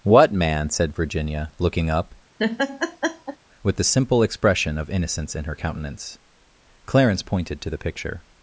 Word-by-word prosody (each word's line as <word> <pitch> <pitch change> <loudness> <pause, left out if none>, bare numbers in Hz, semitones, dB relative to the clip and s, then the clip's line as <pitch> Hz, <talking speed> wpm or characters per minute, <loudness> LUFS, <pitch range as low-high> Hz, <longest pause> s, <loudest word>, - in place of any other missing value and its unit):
"What - - +9
man?" 80 -5 +1
said 75 0 0
Virginia, 75 -1 -3
looking 85 -2 0
up, 80 +2 -2 1.5
with 100 0 0
the - - +1
simple 125 -2 +4
expression 80 -6 +2
of 75 -1 -6
innocence 85 -5 -3
in 80 -1 -6
her 75 -3 -6
countenance. 75 -5 -7 0.7
Clarence 125 -8 +4
pointed 80 -7 -4
to - - -6
the - - -6
picture. - - -7
80 Hz, 140 wpm, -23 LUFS, 75-95 Hz, 1.5 s, What